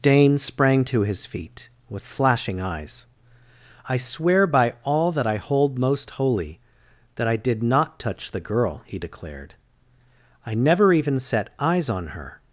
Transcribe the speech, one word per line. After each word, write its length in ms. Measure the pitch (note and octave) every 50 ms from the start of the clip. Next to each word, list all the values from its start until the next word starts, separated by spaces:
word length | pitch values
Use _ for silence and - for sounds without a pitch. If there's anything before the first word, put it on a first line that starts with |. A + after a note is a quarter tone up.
Dane 380 | - C#3+ C#3 C#3+ C#3+ C#3 C#3+ C#3
sprang 440 | - - - - C#3 C3+ C3+ C3+ B2+
to 160 | - - A2+
his 240 | G#2 G#2 G2 - -
feet 420 | - - - E2 - - - - - _ _ _
with 160 | _ G#2 F#2+ -
flashing 560 | - - - C3+ C3 B2 A2+ - - F#2+ F#2
eyes. 460 | F#2 F#2+ E2+ D#2 D2+ C#2+ - - - _ _ _ _ _ - _ _ _ _ _ - - - - _ -
"I 80 | C3
swear 500 | B2+ B2+ - - - D#3+ F3 F3+ F#3+ G3
by 280 | F3 C#3+ C3 A#2+ A#2+ - - _
all 260 | C#3 D3 D#3 E3 F3
that 160 | E3 D3+ A#2
I 80 | A2 G#2+
hold 420 | G2+ - - C#3+ C#3 C#3+ C#3+ C3
most 340 | B2 B2+ C3 C#3 C#3 - -
holy 500 | - - C3+ C3+ B2 G2 E2 D2+ D#2+ _ _ _ _ _ _ _ _ _ _ _ _
that 100 | - A#2+
I 80 | A2+ A2+
did 300 | A2 G#2 B2+ A#2 G#2+ A#2
not 340 | A#2 B2+ C#3 D#3+ - _ _
touch 320 | - A#2 F#2 - - -
the 80 | - F#2
girl," 440 | E2+ - G#2+ A#2 A#2+ F#2 C#2+ - -
he 120 | - -
declared. 580 | F2+ F2 E2 - - - D#2+ D2 C2+ C#2 - - _ _ _ _ _ _ _ _ _ _ _ _ _ _ _ _ _ _
"I 80 | A2+ A2
never 380 | A2 B2 D3 E3+ F3+ G#3 F#3+ F3
even 260 | D#3+ C3+ C#3+ C#3 C3
set 340 | B2+ - - A2 G2 - _ -
eyes 300 | C#3+ D#3 F3 F3+ D#3 B2+
on 180 | G#2 F#2 F2 D2+ C#2
her. 260 | E2 C#2 C2+ - - _ _